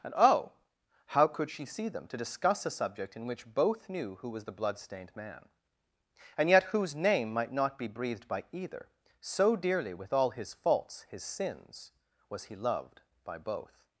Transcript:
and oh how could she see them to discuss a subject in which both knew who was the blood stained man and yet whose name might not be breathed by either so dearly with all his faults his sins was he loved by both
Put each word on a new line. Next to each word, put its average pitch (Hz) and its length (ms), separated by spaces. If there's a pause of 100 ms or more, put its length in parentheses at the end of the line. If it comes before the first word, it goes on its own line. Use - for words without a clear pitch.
and 131 120
oh 202 380 (540)
how 147 200
could 151 220
she 147 160
see 220 240
them - 180
to 131 100
discuss 175 480
a 165 60
subject 98 460
in 113 80
which 120 280
both 202 360
knew 139 260
who 123 140
was 110 160
the 110 60
blood 101 280
stained 92 360
man 104 340 (880)
and 156 120
yet 185 220
whose 190 240
name 156 360
might 113 200
not 135 260
be 120 100
breathed 113 400
by 104 240
either - 380 (300)
so 214 360
dearly 175 380
with 95 180
all 135 200
his - 240
faults - 560
his 98 120
sins - 680 (380)
was 101 160
he 107 100
loved 95 460 (220)
by 85 140
both - 480 (160)